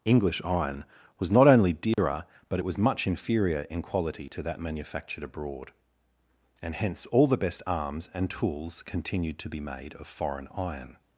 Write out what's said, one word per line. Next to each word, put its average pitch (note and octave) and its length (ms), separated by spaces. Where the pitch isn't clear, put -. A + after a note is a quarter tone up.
English A2 400
iron D#2 400
was F2+ 100
not B2 180
only A2 260
dearer, D#2+ 500
but F2+ 100
it - 60
was F2+ 140
much G#2 280
inferior F#2 640
in E2+ 120
quality D#2+ 480
to - 120
that E2 200
manufactured D#2 640
abroad; C#2 480
and E2 140
hence F#2 300
all C#3 200
the A#2+ 160
best F2 240
arms D#2 460
and F#2 180
tools D#2+ 520
continued E2 560
to - 100
be D2+ 100
made C#2 360
of - 120
foreign C#2 480
iron. C#2+ 420